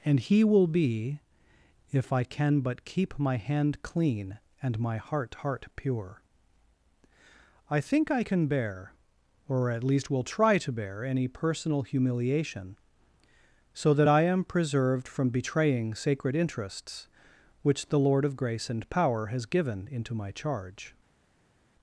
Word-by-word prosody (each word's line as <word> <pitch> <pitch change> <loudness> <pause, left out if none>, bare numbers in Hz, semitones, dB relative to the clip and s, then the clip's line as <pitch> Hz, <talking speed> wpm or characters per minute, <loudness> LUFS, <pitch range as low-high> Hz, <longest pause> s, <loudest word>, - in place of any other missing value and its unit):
and 145 -2 +4
He 205 - +5
will 205 -4 +7
be, 145 -5 0 0.7
if 135 -1 0
I 130 -1 +2
can 145 +3 +1
but 125 -1 -5
keep 185 +1 -3
my 135 -3 0
hand 145 +4 -1
clean 110 - -2 0.2
and 125 -5 -3
my 115 -1 -2
heart 140 +1 -5
heart 140 -5 -5
pure. 110 -7 -5 1.5
I 150 0 +2
think 305 - +1
I 255 -6 +2
can 190 -7 +1
bear, 110 -10 -3 0.6
or 130 -2 +1
at 115 0 -3
least 135 0 +1
will 135 -3 0
try 220 - +4
to 150 -4 -5
bear, 105 -2 -7
any 130 -1 0
personal 155 +1 -2
humiliation, 125 - -1 1.0
so 150 - +4
that 150 0 +6
I 150 +1 +7
am 180 +1 +2
preserved 135 -7 +1
from 135 -3 -1
betraying 125 -3 0
sacred 140 +1 -1
interests, 155 - -4 0.6
which 145 -1 +1
the 150 - +3
Lord 140 0 +4
of 140 -3 -1
grace 115 -3 -3
and 115 -3 -6
power 120 -12 +1
has 125 +1 -4
given 120 - -2
into 115 -2 -6
my 100 -3 -6
charge." 105 -8 -7
135 Hz, 145 wpm, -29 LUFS, 115-150 Hz, 1.5 s, will